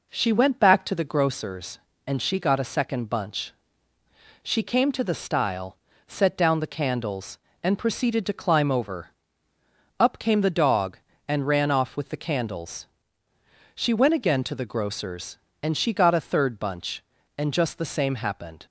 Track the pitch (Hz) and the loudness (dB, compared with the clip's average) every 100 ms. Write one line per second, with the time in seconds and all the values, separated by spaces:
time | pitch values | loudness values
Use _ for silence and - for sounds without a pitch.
0 | _ - 233 214 277 - 196 190 - 170 | _ -4 0 4 2 6 6 6 4 -4
1 | 147 147 139 - 104 92 90 - _ _ | 0 2 2 0 -8 -8 -10 -16 _ _
2 | - 139 - 190 165 135 127 - 135 131 | -4 -2 -2 0 2 0 0 -2 -2 -4
3 | 110 117 101 - - _ _ _ _ _ | -2 -4 -4 -8 -10 _ _ _ _ _
4 | _ _ - - - - 202 247 277 269 | _ _ -20 -18 -4 -4 0 2 2 0
5 | 190 156 - 147 107 92 95 _ _ _ | -2 -4 -2 0 0 -4 -8 _ _ _
6 | _ - 190 185 165 160 151 - 139 123 | _ 0 0 4 2 2 -2 -2 0 0
7 | 110 98 - - _ _ 180 196 226 - | -2 -6 -10 -18 _ _ -2 0 0 0
8 | 240 226 202 - - 156 147 131 104 90 | 0 0 -2 -4 2 4 4 0 -2 -10
9 | - _ _ _ _ _ _ _ _ _ | -12 _ _ _ _ _ _ _ _ _
10 | 233 - 226 214 190 170 143 113 95 - | 0 2 0 2 2 2 4 2 0 -8
11 | _ _ - 147 135 147 147 139 131 - | _ _ -4 -2 0 2 2 2 0 -4
12 | 139 147 - 139 113 92 85 - - _ | -8 -8 -4 -2 -2 -6 -10 -14 -18 _
13 | _ _ _ _ _ _ _ - - 214 | _ _ _ _ _ _ _ -6 -2 4
14 | 277 320 185 135 123 123 120 117 104 - | 4 4 2 0 -2 -6 -4 -2 -2 -4
15 | 98 87 - - _ _ 156 156 - 208 | -8 -8 -12 -16 _ _ -4 -2 -2 4
16 | 175 170 - 165 135 113 104 90 - - | 4 4 0 0 0 -2 -6 -6 -10 -12
17 | _ _ _ - 147 156 165 - 160 - | _ _ _ -4 -2 0 -2 -2 -6 -2
18 | 139 127 110 - 85 80 - | -2 -2 -4 -6 -12 -14 -20